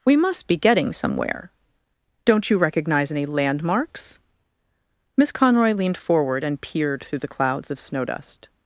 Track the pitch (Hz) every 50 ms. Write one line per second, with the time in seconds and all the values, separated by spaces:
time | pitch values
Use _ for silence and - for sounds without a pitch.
0 | _ 262 285 294 339 381 359 - - - 175 156 - 214 240 180 139 - 160 -
1 | - - 67 64 58 - - - - - _ _ _ _ _ _ _ _ _ _
2 | _ _ _ _ _ - 220 214 202 - 220 185 175 156 - 165 147 160 156 143
3 | 143 139 151 147 143 143 147 147 143 139 139 147 160 165 185 233 311 - - -
4 | - - - _ _ _ _ _ _ _ _ _ _ _ _ _ _ _ _ _
5 | _ _ _ - 285 294 - - 277 254 240 233 233 220 214 196 185 185 180 -
6 | - - 170 160 147 135 127 135 151 147 147 139 - - - 160 151 147 139 131
7 | - - - 139 - 139 - - 135 131 131 143 - - 143 - - - - 135
8 | 127 - - - 143 - - _ - _ _ _ _